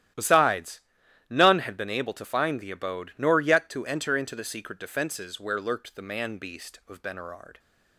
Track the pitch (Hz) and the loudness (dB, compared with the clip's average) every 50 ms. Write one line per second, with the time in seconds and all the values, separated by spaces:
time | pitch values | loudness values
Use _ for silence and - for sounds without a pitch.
0 | _ _ _ - 113 - 170 160 151 131 104 87 82 - - - _ _ _ _ | _ _ _ -6 4 6 8 8 8 6 2 0 -6 -12 -18 -18 _ _ _ _
1 | _ _ _ _ _ _ 117 135 175 190 190 175 - 127 101 92 107 101 104 127 | _ _ _ _ _ _ 4 8 8 8 8 6 0 -6 -6 -6 -6 -4 -4 -4
2 | 131 113 104 - 110 - - 123 147 160 151 120 104 98 95 92 - 92 92 90 | -4 -4 -6 -8 -8 -4 -2 0 0 0 -2 -4 -6 -10 -8 -6 -6 -6 -4 -6
3 | 90 92 - - 127 156 165 156 147 147 160 165 - _ - 139 113 - 139 156 | -8 -12 -8 0 2 4 4 4 6 6 4 4 4 _ -10 -8 -6 -4 -6 -4
4 | - 151 139 139 135 - 131 113 110 - - 113 - - 104 _ 95 - - 143 | -2 -2 -2 -2 -2 -6 -10 -10 -10 -8 -10 -10 -10 -12 -12 _ -14 -6 -4 -4
5 | 151 160 - - 95 90 90 - 98 104 104 101 98 113 120 113 - - _ - | -4 -4 -6 -10 -10 -12 -12 -10 -6 -4 -4 -2 -2 -4 -4 -4 -6 -16 _ -14
6 | 95 98 104 113 117 113 110 95 95 92 85 82 - - - - _ - 98 90 | -10 -8 -6 -6 -6 -6 -6 -8 -12 -12 -14 -14 -16 -18 -20 -20 _ -20 -20 -12
7 | - 98 92 92 87 85 87 87 - - - - _ _ _ _ _ _ _ | -10 -10 -10 -10 -12 -12 -14 -14 -18 -20 -20 -20 _ _ _ _ _ _ _